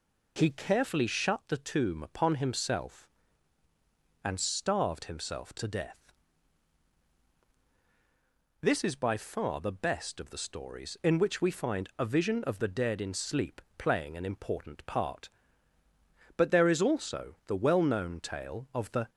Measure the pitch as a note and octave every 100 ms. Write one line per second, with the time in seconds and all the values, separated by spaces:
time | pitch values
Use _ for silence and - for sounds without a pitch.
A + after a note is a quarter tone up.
0 | _ _ _ - D#3+ - - G#3 C4+ D#3+
1 | A#2 - - G#3 - C#3 - D#3 A2 D#2+
2 | - - E3 D3 C3+ A#2 - G#2 B1+ -
3 | - _ _ _ _ _ _ _ _ _
4 | _ _ G2+ F#2+ - - - G3+ A#2 E2
5 | - E2 - C2+ B1+ - A2 G2+ D2 -
6 | _ _ _ _ _ _ _ _ _ _
7 | _ _ _ _ _ _ _ _ _ _
8 | _ _ _ _ _ _ E3 C#4+ G3+ -
9 | A#2+ G#2+ - - E3+ D2+ G2 F#2+ E3+ -
10 | - - D2+ - - D#2+ C2 B1+ C2+ -
11 | E3 E3 - - F3+ - C3 G2 F#2+ -
12 | A#2+ D3 F3+ A#3 F3 G2+ G#2+ F#2+ A#2+ G#2
13 | G2 F#2 - D3 E2 - _ - D#3 G#2
14 | D2 E2 F#2 G2+ - E2+ - D2 - B2+
15 | D#2 - - _ _ _ _ _ _ _
16 | _ _ - - - F3 E3+ D#3 G#3+ D#4
17 | - C2+ B1 - - G2 B2 F3+ D#3+ A2
18 | F2 E2+ - D2 C2+ F2+ C3 B2+ G#2+ B2+
19 | A2+